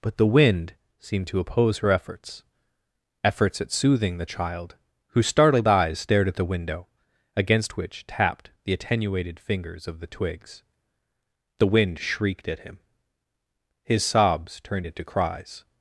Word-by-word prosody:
But 110 0 -6
the 110 - +5
wind 105 - +5 0.3
seemed 95 -3 -5
to 95 - -2
oppose 110 +5 +1
her 105 - +2
efforts 95 -2 -4 0.8
efforts - - +1
at - - -7
soothing 110 -10 +2
the 85 - -6
child 85 0 -7 0.3
whose 115 -2 +2
startled 140 -7 +5
eyes 90 -6 +4
stared 100 -2 +2
at 95 -2 -3
the 95 - -1
window 90 -1 -6 0.5
against 110 +2 +1
which - - -9
tapped - - -2
the 95 - -3
attenuated 95 -4 -3
fingers 90 -3 -7
of 80 -1 -10
the 85 - -12
twigs. - - -8 1.0
The 105 - +5
wind 95 -6 +3
shrieked 100 -4 -3
at - - -6
him. - - -17 1.0
His - - +1
sobs 80 +4 +2
turned 95 -4 -6
into 85 - -10
cries. - - -5
95 Hz, 150 wpm, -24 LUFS, 85-110 Hz, 1.0 s, the